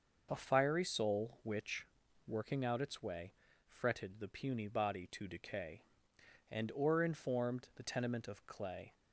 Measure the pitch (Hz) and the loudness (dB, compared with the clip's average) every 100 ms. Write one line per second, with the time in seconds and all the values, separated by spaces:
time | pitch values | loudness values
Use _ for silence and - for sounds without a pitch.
0 | _ _ - 143 - 135 139 165 180 - | _ _ -6 -6 6 6 8 4 0 2
1 | 107 104 113 - 117 107 - - - _ | 2 2 0 -6 -4 -2 -2 -8 -8 _
2 | _ _ - 107 - 139 127 120 139 - | _ _ -4 -4 0 0 2 0 -2 -4
3 | 107 85 92 _ - - _ - 120 - | -4 -4 -8 _ -20 -20 _ 0 0 2
4 | 101 104 104 - 139 120 104 110 104 98 | -4 -8 -10 -4 -2 0 0 2 2 2
5 | 87 - 98 85 - 104 82 87 - _ | -8 -8 -6 -6 -6 -6 -6 -10 -18 _
6 | _ _ - - _ 110 110 - 147 160 | _ _ -20 -20 _ -4 -2 2 2 4
7 | 170 156 - 123 123 123 - - 123 127 | 2 0 0 2 2 -2 -6 -10 -4 -2
8 | 120 120 - 107 - - 98 87 98 _ | 0 -2 -4 -10 -14 -6 -6 -6 -10 _
9 | _ | _